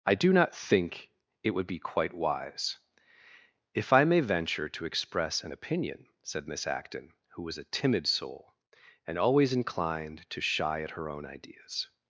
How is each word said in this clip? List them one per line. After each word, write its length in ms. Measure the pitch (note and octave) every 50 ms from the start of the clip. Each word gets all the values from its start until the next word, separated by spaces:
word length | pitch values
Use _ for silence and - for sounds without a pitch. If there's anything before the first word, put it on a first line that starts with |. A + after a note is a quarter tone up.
| _
"I 100 | G2 G2+
do 180 | G2+ - F#3 F#3+
not 220 | F3+ E3+ - -
think 560 | - - - A#2 F#2+ F2 E2 - - - _ _ _ _ _ _ _ -
it 80 | A2+
would 160 | F#2 F2+ F#2
be 120 | F2+ F#2+ E2
quite 340 | - - - F#2 E2 D2+ -
wise, 640 | F2 D#2+ D#2 C#2+ C2+ C2+ C#2 - - - - - - _ _ _ _ _ _ _ _ - - - - _ _ _ _ _ _ _
if 200 | A2 G#2+ - C3+
I 100 | C3 D3
may 160 | E3 F3 F3
venture 480 | C#3 G2+ F#2 E2+ E2 E2 - - D#2
to 180 | D2 - - E2
express 580 | D#2+ - - - _ - F#2 E2 D#2 - - -
an 100 | E2
opinion," 560 | C#2 _ - - D#3+ F#3 C3+ D#2 C#2 C#2 C2 _ _ _
said 240 | _ - - D#2+ C#2+
Miss 200 | D2+ D2 C#2+ -
Acton, 460 | D2+ C#2 C2+ - - - B1+ C2 - _ _ _ _
who 120 | - -
was 160 | F2 E2 D2+ D2+
a 60 | C#2+
timid 420 | _ - - - C3+ A#2 F#2 D2
soul, 480 | - - - - C2 B1+ - - _ _ _ _ _ _ _ - - _ _ _
and 120 | - E2 F2
always 340 | F#2+ A#2+ C3+ D3 C#3+ B2+
inclined 760 | B2+ B2+ A#2+ - - - E2+ E2 D#2+ D#2+ D#2 D#2 D#2 D#2 - _
to 100 | - -
shy 420 | - - - - D#2+ D#2 D#2 D#2
at 100 | D#2 D#2
her 180 | - F2 D#2+ D2+
own 160 | D2 D2 D2
ideas. 600 | C#2 C#2+ C2+ - - - - - - - - - - _ _ _